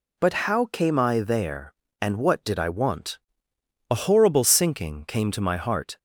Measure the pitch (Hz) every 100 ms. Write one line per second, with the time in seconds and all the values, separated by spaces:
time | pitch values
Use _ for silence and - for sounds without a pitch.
0 | _ _ 180 - - 220 240 - 165 147
1 | 123 117 104 117 85 69 73 _ _ _
2 | 104 104 151 - - 90 85 87 131 78
3 | - - _ _ _ _ _ _ _ 113
4 | - 214 214 143 120 - 175 147 80 76
5 | 76 117 107 98 95 90 117 98 - -